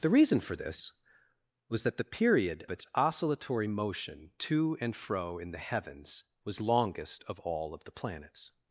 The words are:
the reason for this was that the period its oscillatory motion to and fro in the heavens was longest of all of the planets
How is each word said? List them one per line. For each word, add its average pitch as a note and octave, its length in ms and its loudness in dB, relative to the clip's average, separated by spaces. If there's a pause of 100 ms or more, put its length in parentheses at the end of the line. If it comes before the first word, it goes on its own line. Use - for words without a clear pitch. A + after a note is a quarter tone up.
the D#3+ 80 4
reason B3+ 300 8
for - 160 -4
this - 380 -6 (760)
was A2+ 160 0
that - 140 0
the A#2+ 80 -2
period G#2+ 640 2
its - 240 -6
oscillatory C3+ 760 0
motion F#2 720 -4
to D#3 420 0
and A#2 140 -2
fro F2 440 -4
in F2 140 -8
the E2+ 60 -10
heavens D2 680 -6 (180)
was G#2 180 -6
longest G#2+ 680 0
of F#2 100 -8
all D#2+ 340 -4
of D#2 120 -14
the - 80 -14
planets - 580 -8 (200)